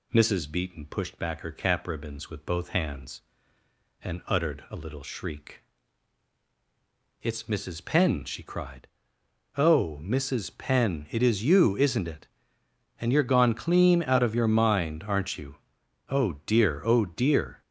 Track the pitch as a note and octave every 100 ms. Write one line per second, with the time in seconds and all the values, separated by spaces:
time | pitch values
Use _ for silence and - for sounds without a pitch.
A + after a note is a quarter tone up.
0 | _ A#2 A2 G2 D2+ E2+ F2+ - D2 -
1 | F2+ _ E2+ D#2+ E2 - F#2+ F2+ - D#2
2 | D#2 C#2+ - D2 - F2 E2+ F#2 D#2 C#2
3 | C2 - _ _ _ _ _ _ _ _
4 | F#2 F2 - F#2+ E2 D2 - G2+ D#2 D2
5 | C#2 - F#2 D2+ - - _ _ _ _
6 | _ _ _ _ _ _ _ _ _ _
7 | _ _ A#2+ - - G#2 - E2 - D#3+
8 | F#3 D#2+ C2 - - - C#2 C2+ - _
9 | _ _ _ _ _ - D#3 D3+ F2 D2
10 | E2+ C3 - B2 F#2 - - C3 A2+ D#2+
11 | D2+ A#2 B2 G2+ A#2 F#3+ B2+ G2+ C#3 A#2
12 | E2 D2+ - _ _ _ _ _ _ _
13 | A#2 C#3+ B2 C3 B2 A2 - F3+ F3+ F3
14 | C#3+ C3 A#2+ A2+ A2+ A2 A2+ G2+ E2 D#2
15 | G#2 G2 F#2 - C#2+ - _ _ _ _
16 | _ C#3 G#2+ D2 - A2 F#2+ C#2 A2 A#2+
17 | F#2+ - C3 C3+ C2 - _